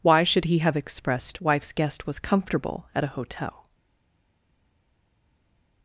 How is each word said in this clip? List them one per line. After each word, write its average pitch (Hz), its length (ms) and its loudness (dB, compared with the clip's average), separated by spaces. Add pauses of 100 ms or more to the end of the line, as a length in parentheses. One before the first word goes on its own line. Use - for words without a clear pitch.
Why 160 200 6
should 175 220 2
he 165 140 2
have 156 160 2
expressed - 680 -4
wife's 147 320 0
guest - 340 -2
was - 140 -6
comfortable - 720 0
at 143 80 0
a 139 120 -4
hotel? - 540 -10 (2250)